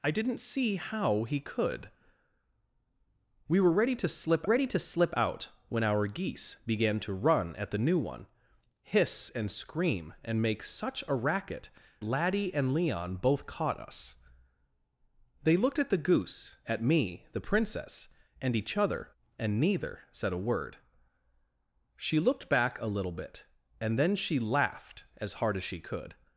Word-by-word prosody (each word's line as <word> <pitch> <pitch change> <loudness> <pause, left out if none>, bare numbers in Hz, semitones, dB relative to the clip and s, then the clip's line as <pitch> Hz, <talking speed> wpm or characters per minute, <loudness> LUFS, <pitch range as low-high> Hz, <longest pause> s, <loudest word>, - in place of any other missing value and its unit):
I 145 - +3
didn't 230 +7 -1
see 245 -4 +2
how 160 - 0
he 145 +5 -2
could! 140 - -4 1.6
We 170 +6 +4
were 180 -3 +7
ready 230 +9 +3
to 180 - 0
slip 165 0 +3
ready 245 +6 +4
to 190 - +1
slip 170 +1 +3
out, - - 0 0.2
when 115 -1 0
our 105 -1 +2
geese 175 - -2
began 110 -1 +1
to 100 - -4
run 95 - +2
at 100 0 -6
the 105 - -1
new 165 +10 +3
one, - - -6 0.6
hiss - - +3
and 105 -4 -1
scream, 100 - -1
and 115 -1 -1
make 110 -2 0
such - - -1
a - - +1
racket - - -2 0.4
Laddie 180 - 0
and 135 -3 +1
Leon 110 - -1
both 130 +9 +1
caught - - -3
us. - - -8 1.3
They 160 +1 +6
looked 260 - +1
at 285 -1 +1
the 195 - +4
goose, 175 +3 +1
at 115 0 -2
me, 125 - +2
the - - -4
Princess, 215 +1 -1 0.3
and 125 -3 0
each 110 - -2
other, 205 -1 0 0.3
and 110 -1 -1
neither 180 +4 0
said - - -1
a 90 - -2
word. 115 +6 -3 1.2
She 155 - +1
looked 255 - +1
back 120 +1 +3
a - - -4
little 100 -4 -2
bit, - - -10 0.4
and 110 +1 -1
then 175 +8 +4
she 170 -7 +1
laughed 110 -2 -1
as - - -3
hard 105 -4 0
as 95 - -5
she 90 -3 -5
could. - - -9
145 Hz, 160 wpm, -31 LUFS, -, 1.6 s, were